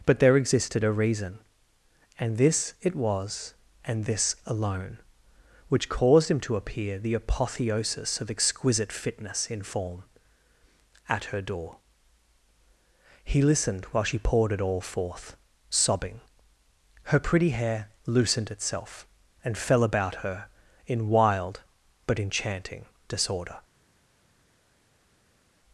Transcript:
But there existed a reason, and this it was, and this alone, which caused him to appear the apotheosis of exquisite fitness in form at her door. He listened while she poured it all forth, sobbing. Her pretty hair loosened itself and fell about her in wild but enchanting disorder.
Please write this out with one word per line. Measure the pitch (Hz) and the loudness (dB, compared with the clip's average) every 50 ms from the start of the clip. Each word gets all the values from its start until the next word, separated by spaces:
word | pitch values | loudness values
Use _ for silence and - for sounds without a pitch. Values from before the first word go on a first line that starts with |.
| - | 4
But | - 135 - | 4 4 6
there | 139 127 131 | 6 6 6
existed | 139 131 - - 123 - - - 117 110 | 6 4 2 2 0 0 0 -2 0 0
a | 107 | 0
reason, | 107 107 110 113 110 104 101 92 95 - _ _ _ _ _ _ _ _ _ _ _ _ _ _ _ - | 2 2 2 0 0 -2 -4 -10 -10 -14 _ _ _ _ _ _ _ _ _ _ _ _ _ _ _ -6
and | 123 113 110 | -4 -4 2
this | 110 131 160 165 - - - - _ | 4 4 4 4 2 -4 -4 -10 _
it | - 180 - | -4 -4 -2
was, | 151 120 107 101 95 98 107 - - - - _ _ _ _ _ _ - | 0 -2 -2 -2 -2 -4 -8 -10 -10 -12 -14 _ _ _ _ _ _ -8
and | - 117 110 104 | -6 -4 -4 -2
this | 113 - - - - - - _ | -2 -2 0 -2 -2 -2 -6 _
alone, | - 120 107 107 101 95 92 92 98 110 - - _ _ _ _ - _ - _ _ - - _ - | -6 -4 -2 -2 -2 -4 -4 -8 -10 -14 -16 -20 _ _ _ _ -20 _ -20 _ _ -20 -20 _ 0
which | 135 127 - - | 0 0 0 -2
caused | - - 127 123 143 160 156 - | 0 2 6 8 8 6 6 4
him | 170 131 | -2 -2
to | - - 117 | 0 -2 -4
appear | 101 - - - 117 104 101 98 95 | -4 -4 -6 -6 -6 -6 -6 -6 -4
the | 110 117 113 | -2 -2 -2
apotheosis | 107 - - - - 127 - - - 127 113 107 107 110 - - - - - - - | -2 0 -2 0 0 0 -4 -2 -4 -2 0 0 -2 -2 -4 -6 -6 -6 -6 -6 -6
of | 113 104 | -6 -6
exquisite | 113 - - - - - - 131 113 107 104 - | -2 -2 -2 -2 -2 0 0 2 2 2 -2 -4
fitness | - - - 117 - - - - 104 - - - | -6 -6 -6 -6 -6 -6 -12 -8 -6 -6 -6 -4
in | 117 104 | -6 -8
form | 98 - - 107 92 90 87 92 95 _ _ _ _ _ _ _ _ _ _ _ _ _ _ _ _ _ _ - _ - | -8 -6 -6 -6 -6 -6 -8 -12 -16 _ _ _ _ _ _ _ _ _ _ _ _ _ _ _ _ _ _ -20 _ -4
at | 113 101 - | -4 -4 -4
her | - - 101 | -6 -6 -6
door. | 95 101 101 87 82 80 - - _ _ _ _ _ _ _ _ _ _ _ _ _ _ _ _ _ _ _ _ _ _ _ _ _ _ - _ _ | -6 -4 -6 -6 -8 -10 -12 -18 _ _ _ _ _ _ _ _ _ _ _ _ _ _ _ _ _ _ _ _ _ _ _ _ _ _ -20 _ _
He | - - 139 | 2 4 4
listened | 139 147 151 147 - - 98 95 98 | 6 6 4 4 2 -2 -4 -4 -8
while | - - 113 107 | -2 -2 0 0
she | - - 107 | 0 -2 0
poured | - - - 117 110 104 | 0 2 4 4 4 2
it | 104 95 | 2 0
all | 98 95 95 92 | 0 0 0 -2
forth, | - - - - 90 87 - - - - - _ _ _ _ _ _ _ | -4 -6 -4 -4 -4 -4 -6 -12 -16 -18 -20 _ _ _ _ _ _ _
sobbing. | - - - - 101 92 92 92 101 113 - _ _ _ _ _ _ _ _ _ _ _ _ _ _ - - | 0 0 2 2 2 0 -2 -8 -10 -14 -20 _ _ _ _ _ _ _ _ _ _ _ _ _ _ -18 -2
Her | - - 143 | 0 0 2
pretty | - - - 170 170 170 | 2 2 2 2 4 2
hair | 120 113 117 113 113 107 107 - _ _ _ | 0 0 -2 -2 -2 -4 -6 -12 _ _ _
loosened | - 117 123 117 - - 123 107 - | 2 4 4 4 4 2 -2 -2 -6
itself | 107 - - - - 87 82 - - - - _ _ _ _ _ _ _ | -8 -8 -6 -6 -6 -6 -8 -10 -18 -20 -20 _ _ _ _ _ _ _
and | - 127 110 | -6 -6 -6
fell | - - - 135 120 | -4 2 4 4 4
about | 117 110 110 104 95 92 - | 6 4 2 0 0 -2 -4
her | - - 98 92 95 104 - _ _ _ _ _ _ _ | -6 -6 -6 -6 -8 -12 -16 _ _ _ _ _ _ _
in | - 127 113 113 104 | -4 -2 -2 0 4
wild | 110 113 113 107 98 95 90 92 98 - - _ _ _ _ _ _ _ _ | 6 6 6 6 4 2 -2 -6 -10 -12 -18 _ _ _ _ _ _ _ _
but | - 117 110 | -2 -2 0
enchanting | 101 98 - - - 110 98 95 92 - - - 104 _ _ _ _ _ | -2 -2 -4 -4 -4 -4 -6 -6 -8 -12 -14 -14 -16 _ _ _ _ _
disorder. | - 101 - - 101 90 87 - - - _ _ _ _ _ _ _ _ _ _ _ _ _ _ _ _ _ _ _ _ _ _ _ _ _ _ _ _ _ _ _ _ _ _ _ _ _ _ _ _ _ _ | -4 -4 -2 -2 -2 -4 -6 -8 -14 -18 _ _ _ _ _ _ _ _ _ _ _ _ _ _ _ _ _ _ _ _ _ _ _ _ _ _ _ _ _ _ _ _ _ _ _ _ _ _ _ _ _ _